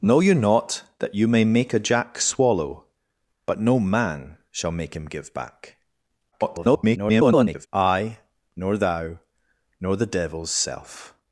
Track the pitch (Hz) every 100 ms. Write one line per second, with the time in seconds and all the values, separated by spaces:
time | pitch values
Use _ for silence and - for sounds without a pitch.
0 | 101 139 190 170 104 113 - - - _
1 | - 101 113 117 110 117 123 113 104 120
2 | - - - - 127 95 73 71 _ _
3 | _ _ _ _ - - 113 127 95 107
4 | 110 73 67 82 _ - 85 82 76 85
5 | 76 78 - 64 62 _ - _ _ _
6 | _ _ _ _ - - 95 143 110 110
7 | 101 110 135 160 110 - - 98 95 92
8 | 110 113 _ _ _ - 95 101 95 82
9 | 82 85 _ _ _ _ _ _ 92 98
10 | 110 92 82 80 80 - - 64 - -
11 | - _ _